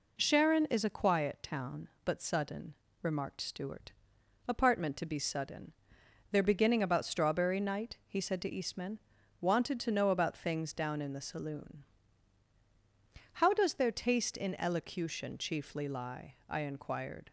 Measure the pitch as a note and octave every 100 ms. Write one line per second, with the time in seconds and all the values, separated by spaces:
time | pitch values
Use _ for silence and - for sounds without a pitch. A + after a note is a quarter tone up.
0 | _ - - D4 D#4 D#4+ D#4 G#3+ G#3 -
1 | G3+ E3+ D3+ - - D3 B2+ D3+ E3 _
2 | - - - E3 C#3+ D3 D#3+ - _ _
3 | E3 D3+ C#3 - - - C#3 - - -
4 | _ _ _ _ - A#3 C4 A#3+ D#3+ C#3
5 | D#3+ D3+ - D3 C3+ - - _ _ -
6 | - _ _ G3+ G3 G3 A3 A#3 F#3 F3
7 | - - D#3 E3 F3+ F#3+ G3+ G3 A#3 -
8 | _ G3 - F#3 - F#3+ - - F3+ A3
9 | _ _ _ _ F3 A3 A#3+ B3+ - G#3
10 | G3+ F3+ E3 - F3 D#3+ D#3+ - D#3 D3+
11 | C#3+ C#3 - D#3+ D#3 D3 - D3 - _
12 | _ _ _ _ _ _ _ _ _ _
13 | _ - - - F4 G#4 F#4+ - B3 -
14 | A#3+ B3 - - F#3+ - F3 E3+ - -
15 | E3+ - B2 - - D3+ C#3 D3 C#3+ C3
16 | B2 B2+ B2 - - D#3 C#3+ C#3 - C3
17 | C3+ - -